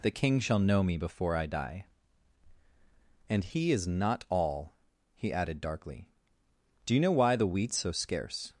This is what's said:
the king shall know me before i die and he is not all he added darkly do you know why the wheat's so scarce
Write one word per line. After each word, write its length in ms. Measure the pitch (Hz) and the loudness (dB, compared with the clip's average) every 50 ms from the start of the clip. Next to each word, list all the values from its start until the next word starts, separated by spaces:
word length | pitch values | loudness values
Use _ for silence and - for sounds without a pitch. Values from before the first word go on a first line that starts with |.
the 100 | - 107 | 0 -2
king 280 | - - - 135 135 131 | 0 0 2 2 2 2
shall 200 | 110 - 117 101 | 2 2 2 4
know 220 | 98 98 101 98 | 4 4 4 4
me 160 | 95 92 85 | 4 2 0
before 380 | 78 82 85 - - 92 87 82 | -2 -4 -6 -4 -2 -2 0 0
i 100 | 82 80 | 0 -2
die 400 | 76 80 76 67 62 78 98 101 - _ _ _ _ _ _ _ _ _ _ _ - - - _ - - _ - - _ - _ _ - _ - - | -2 -4 -4 -4 -6 -8 -12 -14 -16 _ _ _ _ _ _ _ _ _ _ _ -20 -20 -20 _ -20 -20 _ -20 -20 _ -20 _ _ -20 _ -6 -2
and 140 | 110 101 90 | 0 0 0
he 280 | - - 165 165 170 | -2 -4 -2 0 2
is 160 | 147 104 87 | 0 0 0
not 380 | 90 87 90 98 107 120 - - _ | -2 -2 0 0 0 -2 -2 -4 _
all 440 | 92 90 82 76 71 71 73 78 _ _ _ _ _ _ _ _ _ | 0 0 0 0 -2 -6 -10 -12 _ _ _ _ _ _ _ _ _
he 160 | _ - 104 | _ -6 -4
added 300 | - 90 90 82 80 76 | -2 -2 -2 -2 -4 -6
darkly 480 | - 80 78 80 - 80 67 58 - _ _ _ _ _ _ _ _ _ _ _ _ _ _ _ _ | -6 -6 -6 -6 -10 -12 -12 -12 -16 _ _ _ _ _ _ _ _ _ _ _ _ _ _ _ _
do 100 | - 117 | 0 2
you 40 | 135 | 4
know 120 | 165 190 | 4 4
why 240 | 180 135 123 120 123 | 4 4 4 4 4
the 100 | 113 110 | 4 2
wheat's 320 | 92 87 98 107 123 - | 2 2 0 0 0 -2
so 140 | - - 92 | -4 -2 -2
scarce 580 | 82 - - - 92 80 57 - - - - - _ _ | -4 -4 -4 -2 -4 -4 -4 -6 -8 -10 -12 -12 _ _